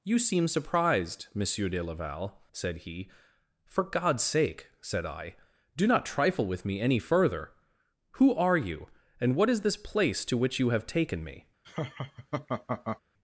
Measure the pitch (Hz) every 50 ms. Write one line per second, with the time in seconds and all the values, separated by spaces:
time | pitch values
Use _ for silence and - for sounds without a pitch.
0 | _ 185 226 233 - - - 180 170 165 - 160 139 - - 170 170 175 143 98
1 | 87 82 - - - - _ 101 101 - - - 101 92 90 87 85 82 80 80
2 | 82 73 71 80 92 107 - - - _ _ - - 90 85 82 - 87 82 90
3 | - - - - _ _ _ _ _ _ _ _ _ _ - - 185 185 - 175
4 | 170 175 139 117 - - - 156 156 95 78 - - - _ _ - - - 90
5 | 82 80 73 82 82 82 - - - _ _ _ _ _ _ 143 190 233 240 -
6 | - - - - 143 185 180 - 113 92 92 90 - 101 95 98 113 131 135 110
7 | - - 160 185 185 135 87 78 76 - _ _ _ _ _ _ _ _ _ _
8 | _ _ - - 262 277 - 156 180 185 180 165 113 90 80 65 76 - - -
9 | _ _ _ _ - 123 127 170 208 240 254 214 196 208 190 - - - - 214
10 | 196 131 95 - - - 131 117 123 131 - - 131 120 117 107 - - - 165
11 | 165 - - 85 80 76 67 - - _ _ _ _ - - - 147 - - -
12 | 135 135 _ - - _ - 139 - _ 127 113 - - - - - 113 107 -
13 | _ _ _ _